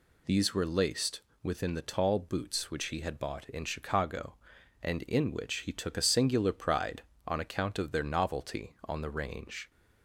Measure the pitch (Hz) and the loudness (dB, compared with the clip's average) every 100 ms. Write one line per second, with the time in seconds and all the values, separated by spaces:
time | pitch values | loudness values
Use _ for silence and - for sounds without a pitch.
0 | _ _ - 95 98 98 82 87 85 - | _ _ 2 4 4 2 2 4 2 2
1 | - - _ _ 92 90 92 82 - - | -4 -6 _ _ -4 -2 -2 -2 -2 2
2 | 95 104 90 90 76 - - 76 - 80 | 4 4 2 -2 -2 -4 -4 -6 -4 -4
3 | 85 76 71 71 - 80 82 - - 101 | -6 -4 -4 -4 -8 -6 -6 -6 2 2
4 | 85 - - - - - - _ - 85 | 2 -2 -8 -12 -20 -20 -20 _ -2 -2
5 | - 135 135 - - - - - 104 - | 2 2 2 -2 -4 -4 -4 -4 -4 0
6 | - 117 131 123 98 - - 71 52 - | 4 4 6 6 4 2 2 2 0 -6
7 | - _ - 82 76 - 98 101 80 78 | -16 _ -4 -4 -2 -2 0 0 0 0
8 | 73 80 90 69 - - - _ - 76 | 2 2 2 0 -4 -8 -8 _ -6 -4
9 | 78 73 73 - - - - _ _ _ | -2 -4 -4 -6 -10 -12 -12 _ _ _